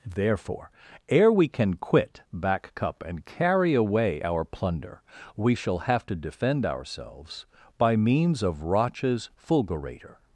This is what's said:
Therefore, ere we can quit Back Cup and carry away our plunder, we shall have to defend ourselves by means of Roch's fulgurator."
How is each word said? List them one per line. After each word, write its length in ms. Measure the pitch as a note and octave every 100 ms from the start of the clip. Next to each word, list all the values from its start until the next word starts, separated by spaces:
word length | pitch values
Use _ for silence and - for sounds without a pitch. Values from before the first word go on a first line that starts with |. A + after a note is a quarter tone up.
Therefore, 640 | G#2+ F2+ G#2 G#2 - - - _ - - -
ere 220 | C3+ A3
we 160 | G#3+ D#3
can 280 | - G2+
quit 460 | F2 - D#3 - - _
Back 420 | F#2 F#2+ F#2+ -
Cup 280 | - F2 -
and 200 | D#2 E2+
carry 480 | - - F3 F#3+ F3+
away 480 | C3+ G#2+ G#2+ A2 D2+
our 220 | E2+ E2+
plunder, 560 | E2 - F#2+ E2 - - _ - -
we 200 | - A2
shall 240 | A#2+ - F2+
have 260 | - A#2+ -
to 80 |
defend 500 | F2+ D2+ - A#2+ D3
ourselves 800 | F#2+ C2 - - A#1 B1+ D#2+ - - _ - _
by 180 | A#2
means 460 | A2+ A2 C#3 E3+ C3+
of 220 | G2 D2+
Roch's 640 | D#2+ G2 A#2+ - C3 A#2+ -
fulgurator." 880 | _ - D#3+ G2+ E2 C#2 B1 - - _